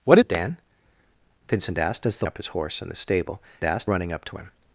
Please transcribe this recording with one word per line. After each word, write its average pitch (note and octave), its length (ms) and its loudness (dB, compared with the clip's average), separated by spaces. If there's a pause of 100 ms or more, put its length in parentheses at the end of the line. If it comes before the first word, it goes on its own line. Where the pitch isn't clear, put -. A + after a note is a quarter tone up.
"What D#3+ 160 10
it, B3 100 4
Dan?" F#2 280 -2 (920)
Vincent F#2+ 300 0
asked, E2+ 260 -2
as A2+ 140 2
the G2+ 80 -2
up - 120 -6
his - 100 -8
horse D#2 340 -6
in E2+ 80 -12
the E2 60 -10
stable, - 460 -2 (220)
asked E2 260 -2
running F2+ 220 0
up D#2+ 140 -8
to D#2+ 120 -12
him. F2+ 120 -18 (240)